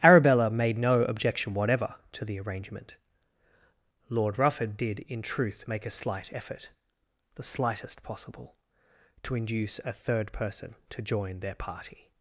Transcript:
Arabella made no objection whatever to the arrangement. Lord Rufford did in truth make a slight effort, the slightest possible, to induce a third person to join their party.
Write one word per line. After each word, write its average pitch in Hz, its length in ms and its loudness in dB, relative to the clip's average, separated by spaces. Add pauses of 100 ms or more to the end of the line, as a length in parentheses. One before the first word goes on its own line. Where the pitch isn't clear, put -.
Arabella 139 460 10
made 117 280 2
no 120 260 4
objection 110 500 -2
whatever 110 420 2 (180)
to - 120 -8
the 101 140 -6
arrangement. 98 560 -10 (1120)
Lord 110 300 0
Rufford 123 360 0
did 107 260 -4
in 117 200 -10
truth - 460 -4
make 110 180 -6
a 110 60 -6
slight 95 420 -6
effort, - 380 -12 (640)
the - 80 -12
slightest - 600 -6
possible, - 540 -14 (680)
to 131 120 -6
induce 113 460 -2
a 113 120 -8
third 110 400 -2
person - 420 -8 (160)
to - 100 -10
join 98 400 -4
their 98 140 -6
party. - 640 -12